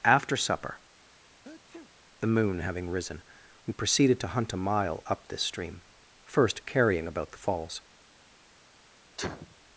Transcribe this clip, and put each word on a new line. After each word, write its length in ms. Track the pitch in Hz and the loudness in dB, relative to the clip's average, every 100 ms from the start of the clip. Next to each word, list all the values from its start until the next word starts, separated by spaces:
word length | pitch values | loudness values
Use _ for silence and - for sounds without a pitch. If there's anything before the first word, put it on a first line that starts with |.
After 300 | 110 127 - | 8 6 4
supper, 440 | 131 - 90 65 - - - - - - - 269 320 - 339 277 - - - | -4 0 -2 -4 -12 -20 -20 -20 -20 -20 -20 -20 -20 -20 -20 -20 -20 -20 -6
the 60 | 110 | 0
moon 320 | 113 107 90 | 2 2 0
having 280 | 90 87 90 | -4 -4 -4
risen, 360 | 90 - 80 - - - - | -4 -6 -12 -14 -20 -20 -12
we 80 | - | -10
proceeded 460 | - 107 - 139 123 | -4 0 4 4 4
to 80 | 92 | 0
hunt 260 | 117 113 | -2 -2
a 80 | 92 | -2
mile 420 | 95 104 95 80 - | 0 0 0 -4 -4
up 220 | 98 - | -6 -4
this 120 | - | -6
stream, 400 | - - 82 90 - - - - | -6 -6 -10 -10 -18 -20 -20 -20
first 440 | - - 117 - - | -2 4 4 2 -2
"carrying" 400 | 135 117 87 82 | 2 4 2 -2
about 240 | 80 76 | -6 -6
the 80 | - | -6
falls. 420 | - 87 80 - - - - - - - - - - - - - - - - - - - - | -4 -4 -6 -12 -16 -20 -20 -20 -20 -20 -20 -20 -20 -20 -20 -20 -20 -8 -8 -8 -16 -20 -20